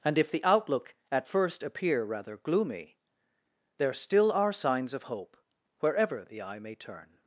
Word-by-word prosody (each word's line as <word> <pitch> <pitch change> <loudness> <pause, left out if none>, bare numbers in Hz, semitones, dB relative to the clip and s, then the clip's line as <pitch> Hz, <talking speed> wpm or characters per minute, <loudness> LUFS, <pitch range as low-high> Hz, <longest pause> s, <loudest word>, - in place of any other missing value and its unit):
And 150 +1 +1
if 155 - +3
the 165 - -3
outlook 210 - +2 0.2
at 130 -1 0
first 190 -3 +1
appear 160 -11 -1
rather 105 -1 -8
gloomy, 190 - -2 0.8
there 135 -2 0
still 205 +10 +4
are 205 0 +2
signs 130 -8 +1
of 135 - -7
hope - - -10 0.4
wherever 210 +9 +1
the 110 - -13
eye 100 +2 -10
may 110 +1 -12
turn. - - -14
155 Hz, 165 wpm, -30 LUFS, 125-195 Hz, 0.8 s, still